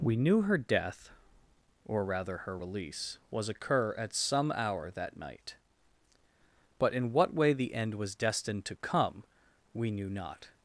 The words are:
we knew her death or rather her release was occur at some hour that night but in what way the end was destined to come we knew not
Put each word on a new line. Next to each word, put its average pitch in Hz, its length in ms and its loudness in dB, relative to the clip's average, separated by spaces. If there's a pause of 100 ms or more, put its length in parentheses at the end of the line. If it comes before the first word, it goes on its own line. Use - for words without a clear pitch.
we 117 120 4
knew 165 260 6
her 202 160 2
death 92 540 0 (720)
or 107 180 0
rather 92 360 -2
her 95 180 -8
release 90 640 -8 (140)
was 107 160 -2
occur 110 500 0
at 110 160 -6
some 139 380 0
hour 95 400 -2
that 90 240 -6
night - 400 -12 (1200)
but 123 160 4
in 123 180 0
what 143 220 4
way 151 180 6
the 131 220 0
end 110 200 -2
was 104 200 -4
destined 110 540 -2
to - 100 -8
come - 480 0 (480)
we 117 180 -2
knew 98 200 -4
not 92 380 -8 (160)